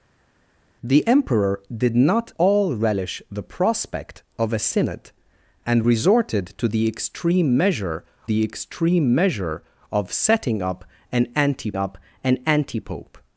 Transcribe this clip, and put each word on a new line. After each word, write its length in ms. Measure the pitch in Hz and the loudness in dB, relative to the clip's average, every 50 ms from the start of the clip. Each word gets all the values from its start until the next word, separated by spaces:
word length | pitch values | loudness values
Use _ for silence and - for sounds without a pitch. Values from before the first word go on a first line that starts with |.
| _ _ _ _ _ _ _ _ _ _ _ _ _ _ _ _ | _ _ _ _ _ _ _ _ _ _ _ _ _ _ _ _
The 240 | - 117 131 151 - | -2 2 2 2 4
emperor 540 | 226 247 285 262 - 131 107 98 98 98 - _ _ 123 | 4 2 2 4 2 0 2 2 0 -2 -4 _ _ -4
did 200 | 107 123 120 113 | -2 0 2 4
not 380 | 120 131 156 196 233 226 - - - | 4 4 4 2 0 -2 -6 -2 0
all 360 | 170 196 202 208 202 180 131 | 2 2 4 2 2 0 0
relish 460 | 104 110 110 107 98 92 90 - - - _ | 0 0 0 0 0 -4 -6 -8 -12 -12 _
the 120 | 98 101 | -8 -8
prospect 800 | 95 _ - - 180 214 226 - - - - 76 - - - - _ _ _ - | -8 _ -4 0 0 0 0 -2 -6 -8 -8 -10 -10 -10 -18 -20 _ _ _ -4
of 160 | 113 110 117 | -2 -2 -2
a 40 | 104 | -2
synod, 520 | - - - 208 165 101 85 - _ - _ _ _ _ _ _ _ _ _ _ _ | -4 -2 0 0 0 0 -2 -8 _ -20 _ _ _ _ _ _ _ _ _ _ _
and 200 | 120 120 120 110 | 0 0 2 4
resorted 600 | 120 120 110 117 175 214 240 220 - - 104 92 - - | 2 2 4 4 2 2 2 2 0 -2 -4 -4 -4 -6
to 120 | - - 110 | -4 -4 -2
the 180 | 107 110 110 | 0 0 0
extreme 720 | 110 110 - - - - - - 170 175 185 170 139 120 | 0 -2 -4 -10 -10 -10 -4 -2 0 2 2 2 2 2
measure 480 | 135 175 202 165 110 101 87 80 80 _ _ _ _ _ | 2 2 0 0 -2 -4 -4 -6 -6 _ _ _ _ _
the 180 | - 107 110 110 | -2 0 0 0
extreme 720 | 110 - - - _ - - 165 170 180 175 151 123 120 | -2 -4 -12 -14 _ -6 -2 0 2 2 2 2 2 2
measure 500 | 147 185 190 131 101 92 82 78 78 _ _ _ _ _ _ | 2 2 0 0 -2 -4 -4 -6 -6 _ _ _ _ _ _
of 220 | - 104 98 - - | -4 -4 -2 -2 -6
setting 480 | - - - 220 220 - - 110 101 | -4 0 0 0 0 0 -2 -2 -2
up 220 | 92 92 92 - - - _ _ _ _ | -2 -4 -4 -6 -12 -20 _ _ _ _
an 180 | - 123 120 120 - | 0 0 0 0 0
anti 360 | 151 143 143 135 - - 104 98 | 0 0 0 -2 -2 -6 -6 -4
up 200 | 98 98 98 - - - _ _ _ - | -4 -4 -6 -6 -14 -20 _ _ _ 0
an 180 | 131 127 - - | 0 0 0 0
anti 340 | 160 151 151 147 - - 110 | 0 0 0 0 -2 -6 -8
pope. 400 | - - 87 73 - _ - - _ _ _ | -6 -6 -10 -10 -10 _ -20 -20 _ _ _